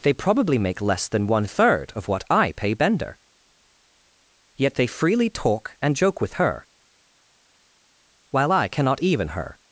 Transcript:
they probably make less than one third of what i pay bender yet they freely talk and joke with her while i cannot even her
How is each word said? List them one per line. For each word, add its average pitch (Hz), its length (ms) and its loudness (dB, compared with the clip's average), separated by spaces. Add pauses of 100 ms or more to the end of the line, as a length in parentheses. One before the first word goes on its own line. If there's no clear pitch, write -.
they 143 100 2
probably 190 440 0
make 95 240 -2
less 101 260 -2
than 104 200 0
one 107 180 2
third 143 520 0
of 104 120 -8
what 95 240 -2
i 165 220 2
pay 104 200 -2
bender 170 440 -2 (1400)
yet 135 200 0
they 123 120 2
freely 220 420 0
talk - 520 -4
and 143 140 2
joke 190 260 2
with - 140 -4
her 113 320 -2 (1600)
while 139 220 2
i 147 160 2
cannot 135 340 0
even 127 280 0
her 82 280 -8 (140)